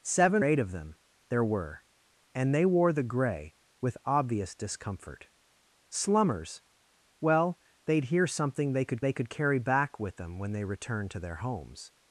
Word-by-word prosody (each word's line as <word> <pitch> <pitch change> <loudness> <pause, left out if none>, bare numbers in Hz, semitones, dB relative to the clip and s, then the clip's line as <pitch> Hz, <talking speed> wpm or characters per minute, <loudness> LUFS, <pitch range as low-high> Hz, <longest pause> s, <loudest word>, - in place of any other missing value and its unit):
Seven 185 +4 +5
eight 145 0 +4
of 95 -8 -2
them 80 -3 -11 0.3
there 120 -1 +2
were, 100 -9 -3 0.5
and 130 +2 +1
they 160 +5 +5
wore 175 -2 +6
the 145 -3 0
gray 115 - -2 0.3
with 125 -2 -2
obvious 120 - 0
discomfort. 105 -2 -9 0.6
Slummers! 185 - +1 0.6
Well, 160 +2 +4 0.3
they'd 155 -2 +1
hear 180 +1 +5
something 145 -1 -1
they 130 0 +2
could 130 -2 -5
they 135 0 +2
could 130 -3 -5
carry 140 0 +1
back 135 +3 +1
with 100 -4 -7
them 90 0 -11
when 100 +1 -6
they 105 -1 -4
returned 100 0 -5
to - - -8
their 85 -1 -9
homes! 110 - -9
130 Hz, 165 wpm, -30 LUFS, 100-150 Hz, 0.6 s, wore